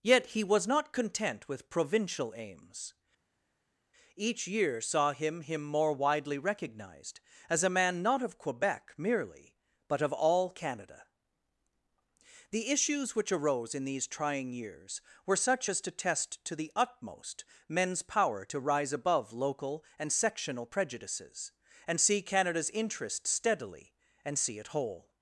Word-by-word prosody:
Yet 250 +3 +8
he 220 -3 -1
was 205 0 +4
not 300 +3 +2
content 215 -4 -2
with 140 -3 -8
provincial 180 - 0
aims. 105 -6 -11 1.2
Each 215 -2 -2
year 185 - +1
saw 145 +4 +3
him 155 +3 -3
him 155 -1 -5
more 150 +1 +2
widely 145 0 +1
recognized 115 - -6 0.3
as 165 +2 +3
a 190 - +5
man 180 -1 +3
not 255 +6 +3
of 235 - -5
Quebec 120 - -2
merely - - -2 0.3
but 145 0 0
of 150 - +2
all 180 +3 +3
Canada. - - -8 1.5
The 225 +4 -2
issues 290 -4 +2
which 215 -2 0
arose 145 -9 0
in 135 -2 -4
these 135 -1 -2
trying 140 -4 -3
years 110 -4 -9 0.2
were 195 +1 +4
such 255 +2 +3
as 200 -3 +1
to 185 - -5
test 175 -5 -1
to - - -5
the 155 -1 -6
utmost 250 - -3 0.2
men's 185 +1 +1
power 95 - +1
to 145 - -5
rise 145 0 +1
above 145 - +1
local 140 +4 -4 0.2
and 155 -1 -2
sectional 150 - +1
prejudices 125 - -5 0.3
and 170 0 +2
see 205 -1 +7
Canada's 175 -4 +2
interest 220 0 -3
steadily 225 -3 0 0.3
and 145 0 -1
see 120 -5 +1
it 105 - -12
whole. - - -5
165 Hz, 145 wpm, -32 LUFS, 140-210 Hz, 1.5 s, Yet